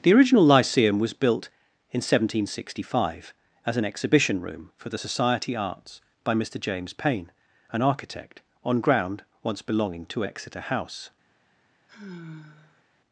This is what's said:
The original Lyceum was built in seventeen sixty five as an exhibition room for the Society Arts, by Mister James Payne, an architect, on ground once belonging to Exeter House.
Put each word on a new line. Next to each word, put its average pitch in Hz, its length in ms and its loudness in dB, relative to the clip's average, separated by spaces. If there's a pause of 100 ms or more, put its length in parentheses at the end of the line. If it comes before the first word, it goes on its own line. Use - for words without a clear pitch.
The 175 100 8
original 254 300 8
Lyceum 123 540 6
was 110 160 0
built 117 360 0 (420)
in 123 100 -4
seventeen 107 460 0
sixty - 480 -8
five 82 400 -4 (320)
as 117 100 -2
an 110 80 0
exhibition 120 560 0
room 87 340 -12
for - 140 -14
the 107 80 -6
Society 120 640 -2
Arts, - 420 -8 (240)
by 117 100 -2
Mister 110 240 -2
James 92 360 -6
Payne, 107 400 -4 (400)
an 113 80 -2
architect, 139 600 -4 (220)
on 123 160 0
ground 107 440 0 (200)
once 110 180 -6
belonging 101 440 -4
to - 180 -6
Exeter - 380 -10
House. - 500 -8 (2000)